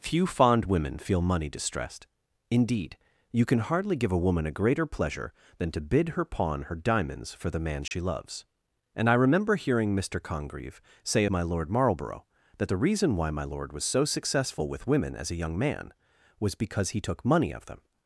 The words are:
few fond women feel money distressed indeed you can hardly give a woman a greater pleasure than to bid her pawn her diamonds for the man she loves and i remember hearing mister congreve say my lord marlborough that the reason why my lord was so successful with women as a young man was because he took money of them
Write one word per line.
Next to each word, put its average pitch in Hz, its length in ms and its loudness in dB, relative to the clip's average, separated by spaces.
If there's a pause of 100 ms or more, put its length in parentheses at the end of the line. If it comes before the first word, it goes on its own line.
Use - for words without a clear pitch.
few 170 240 0
fond 120 400 4
women 80 320 2
feel 92 240 0
money 87 260 2
distressed - 600 -8 (420)
indeed 117 480 0 (340)
you 117 140 4
can 139 140 4
hardly 180 360 0
give 113 160 0
a 87 120 2
woman 87 220 4
a 76 120 -4
greater 143 280 2
pleasure 71 460 -4 (260)
than 85 140 -2
to - 80 -4
bid 131 300 2
her 160 160 -2
pawn 76 380 -2
her - 120 -8
diamonds 80 580 -2
for - 160 -6
the 80 120 -2
man 76 220 -4
she 87 180 -6
loves - 440 -6 (500)
and 110 120 2
i 117 60 6
remember 170 440 4
hearing 113 360 2
mister 98 260 -2
congreve 71 640 -8 (220)
say 107 280 2
my 87 120 2
lord 82 280 -2
marlborough 98 540 0 (320)
that 101 140 -2
the 95 120 0
reason 170 380 2
why 80 140 0
my 73 120 -4
lord 71 300 -8
was 73 100 -6
so 139 220 2
successful - 640 -4
with - 180 -8
women 101 260 0
as 65 160 -10
a 85 100 -6
young 80 180 -4
man 110 340 -4 (480)
was 101 140 -2
because - 380 -4
he 104 100 -2
took - 240 -6
money 131 260 2
of 57 140 -14
them - 160 -16 (240)